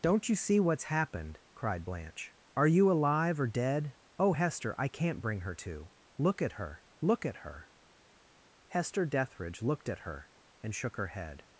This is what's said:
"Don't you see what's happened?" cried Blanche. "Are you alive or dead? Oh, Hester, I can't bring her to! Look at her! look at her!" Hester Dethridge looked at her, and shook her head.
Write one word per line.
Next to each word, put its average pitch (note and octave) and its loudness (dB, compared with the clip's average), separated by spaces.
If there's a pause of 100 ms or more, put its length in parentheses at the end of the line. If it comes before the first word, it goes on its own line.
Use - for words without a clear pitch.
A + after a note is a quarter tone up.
"Don't F#3 2
you A3+ 4
see G#3 4
what's E3+ 2
happened?" F2 -2 (140)
cried F#2 -4
Blanche. E2+ -8 (220)
"Are D3 6
you F#3+ 8
alive D#3 4
or C3+ 2
dead? C3 0 (220)
Oh, G3 4
Hester, D#3 0
I C3+ 0
can't E3 -2
bring G#2+ -2
her F2+ -6
to! D#2 -10 (260)
Look D3+ 0
at B2+ -2
her! D#2 -10 (160)
look G#3 0
at C3+ -6
her!" D2 -14 (960)
Hester F3+ 0
Dethridge C3 -2
looked C3+ -2
at G2 -4
her, D2 -10 (340)
and A2 -6
shook - -6
her G2 -2
head. E2 -10 (140)